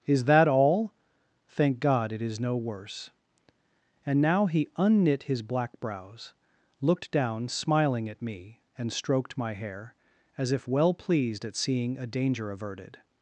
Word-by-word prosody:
"Is 140 Hz, -3 st, +3 dB
that 155 Hz, +3 st, +8 dB
all? 150 Hz, +10 st, +4 dB, 0.5 s
Thank 140 Hz, -5 st, +1 dB
God 130 Hz, -6 st, +2 dB
it 110 Hz, 0 st, -7 dB
is 110 Hz, -1 st, -5 dB
no 125 Hz, 0 st, -1 dB
worse!" 110 Hz, -4 st, -8 dB, 0.9 s
And 140 Hz, 0 st, +2 dB
now 175 Hz, +8 st, +4 dB
he 160 Hz, -4 st, 0 dB
unknit 185 Hz, -7 st, +4 dB
his 130 Hz, -5 st, -3 dB
black 125 Hz, +2 st, -5 dB
brows; 105 Hz, -1 st, -10 dB, 0.5 s
looked 170 Hz, +5 st, 0 dB
down, 120 Hz, -5 st, -1 dB
smiling 135 Hz, -5 st, +1 dB
at 105 Hz, +1 st, -15 dB
me, 110 Hz, -1 st, -11 dB, 0.2 s
and 115 Hz, -3 st, -5 dB
stroked 130 Hz, -2 st, -2 dB
my 115 Hz, -4 st, -4 dB
hair, 105 Hz, +3 st, -11 dB, 0.4 s
as 135 Hz, -1 st, -1 dB
if 130 Hz, -2 st, -3 dB
well 155 Hz, +8 st, +3 dB
pleased 135 Hz, -, -1 dB
at 110 Hz, -4 st, -9 dB
seeing 125 Hz, -1 st, -1 dB
a 125 Hz, -, -8 dB
danger 125 Hz, -3 st, -2 dB
averted. 95 Hz, -1 st, -11 dB
125 Hz, 155 wpm, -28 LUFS, 110-145 Hz, 0.9 s, that